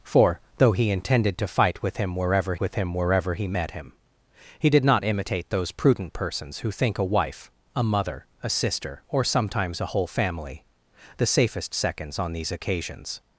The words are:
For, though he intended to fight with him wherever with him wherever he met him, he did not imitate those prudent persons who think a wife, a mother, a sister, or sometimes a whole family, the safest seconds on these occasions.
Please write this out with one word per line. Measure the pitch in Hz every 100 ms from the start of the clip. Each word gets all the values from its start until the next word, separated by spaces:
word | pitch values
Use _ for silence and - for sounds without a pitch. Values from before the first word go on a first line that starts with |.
For, | - 139 101 85 _ -
though | 123
he | 98 110
intended | 95 - 127 104 90
to | 104
fight | - 101 -
with | 98 -
him | 95
wherever | 90 90 95 92 87
with | 98
him | - 92
wherever | 90 87 92 90
he | 87 98
met | 92 80
him, | 80 71 _ _ _ _ _ - -
he | 156
did | 143
not | 131 117
imitate | 107 101 - 95 -
those | 95 90
prudent | - 139 120 87
persons | - 90 - 71 -
who | 113
think | - 123 101
a |
wife, | 92 101 73 - - _ _ -
a |
mother, | 110 104 95 69 - _
a | 107
sister, | - 107 - 69 69 _
or | 139
sometimes | 123 135 107 110 92 85
a | 92
whole | 101 87
family, | - 98 85 73 69 _ _ _ _ - -
the | 120
safest | - 120 95 -
seconds | - 90 - 76 85
on | 87
these | 82 80
occasions. | 87 - 87 - 73 76 - _